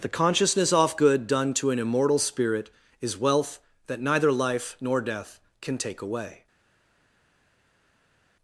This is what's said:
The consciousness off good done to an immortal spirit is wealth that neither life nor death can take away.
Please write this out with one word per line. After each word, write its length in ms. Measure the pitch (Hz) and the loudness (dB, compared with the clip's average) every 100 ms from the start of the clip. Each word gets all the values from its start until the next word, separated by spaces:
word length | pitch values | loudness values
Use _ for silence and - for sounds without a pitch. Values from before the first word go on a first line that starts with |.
The 80 | - | -6
consciousness 640 | - 165 180 196 196 175 | 0 2 4 2 2 4
off 240 | 175 160 - | 4 4 4
good 300 | 147 135 110 | 4 4 0
done 260 | 135 135 | 0 0
to 140 | 127 135 | 0 -2
an 80 | 123 | -2
immortal 400 | 113 120 143 143 | 0 0 2 2
spirit 540 | - - 117 110 107 _ _ _ | 0 0 0 -2 -6 _ _ _
is 180 | 120 95 | -8 -2
wealth 400 | 127 147 147 - _ _ | 0 0 -2 -12 _ _
that 160 | - 120 | -12 -6
neither 300 | 131 151 151 | -2 2 2
life 440 | 127 127 123 - - | 2 0 -2 -6 -8
nor 180 | 127 131 | -4 -2
death 400 | 117 107 95 - _ _ | -2 -8 -12 -20 _ _
can 160 | - 131 | -10 -6
take 240 | 113 95 | -8 -8
away. 400 | 98 117 104 - _ _ _ _ _ _ _ _ _ _ _ _ _ _ _ _ _ _ _ _ | -8 -8 -10 -16 _ _ _ _ _ _ _ _ _ _ _ _ _ _ _ _ _ _ _ _